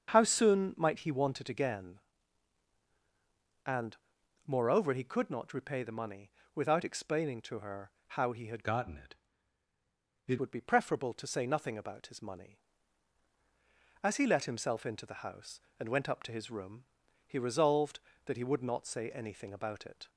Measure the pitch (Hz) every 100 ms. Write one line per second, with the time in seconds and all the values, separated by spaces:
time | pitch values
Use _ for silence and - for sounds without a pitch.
0 | - 226 226 - 220 196 190 - 160 -
1 | 165 131 139 135 135 135 135 104 92 95
2 | _ _ _ _ _ _ _ _ _ _
3 | _ _ _ _ _ _ - 127 117 -
4 | _ _ _ _ - 131 117 180 165 127
5 | 131 233 247 131 - 131 - 135 113 113
6 | 113 98 98 _ _ - 147 156 - -
7 | - 156 160 117 - 117 104 98 98 _
8 | _ - 123 117 110 113 - 117 117 80
9 | - - _ _ _ _ _ _ _ _
10 | _ _ - 127 127 120 - 240 - 151
11 | 127 - 127 - 123 151 139 110 101 101
12 | - 113 104 92 95 101 _ _ _ _
13 | _ _ _ _ _ _ _ _ _ _
14 | 196 208 269 151 - 117 139 113 131 107
15 | - 101 101 95 - - _ _ 110 135
16 | 139 135 - 113 107 110 95 110 - _
17 | _ _ _ 139 120 123 151 147 147 -
18 | _ _ - 127 123 143 123 120 - 131
19 | 113 - 113 98 104 98 110 104 - -
20 | -